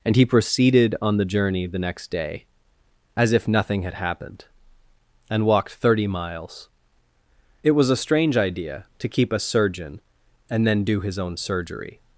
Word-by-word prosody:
And 110 - +1
he 130 0 +8
proceeded 125 0 +4
on 105 -1 +1
the 100 - +1
journey 95 -2 -1
the 90 +2 -7
next 90 -1 -6
day, - - -6 0.7
"as 120 -1 +3
if 115 - +2
nothing 105 -3 0
had 90 - -7
happened" 85 -4 -7 0.8
and 110 0 0
walked 105 -2 +2
thirty 110 -3 +2
miles. 85 -3 -8 0.9
It 155 - +5
was 140 -3 +4
a 130 - +3
strange 155 0 +1
idea, 90 -6 -2
to - - -5
keep - - 0
a - - +1
surgeon 90 -7 -2 0.5
and 115 0 0
then 105 -2 +2
do 105 -2 0
his 100 0 -6
own 90 -2 -6
surgery. 90 -2 -7
105 Hz, 165 wpm, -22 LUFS, 90-115 Hz, 0.9 s, he